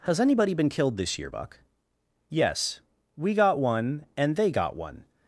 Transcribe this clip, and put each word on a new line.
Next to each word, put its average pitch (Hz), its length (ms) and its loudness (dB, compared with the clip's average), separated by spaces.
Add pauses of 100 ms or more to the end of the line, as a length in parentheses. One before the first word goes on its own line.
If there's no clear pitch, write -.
"Has 175 140 0
anybody 226 360 4
been 151 140 2
killed 135 280 0
this 92 220 -4
year, 69 100 -8
Buck?" - 320 -10 (680)
"Yes; 135 520 -2 (360)
we 185 180 -2
got 196 240 4
one 127 480 -2 (100)
and 147 200 0
they 196 160 2
got 85 240 -2
one. 80 300 -12 (200)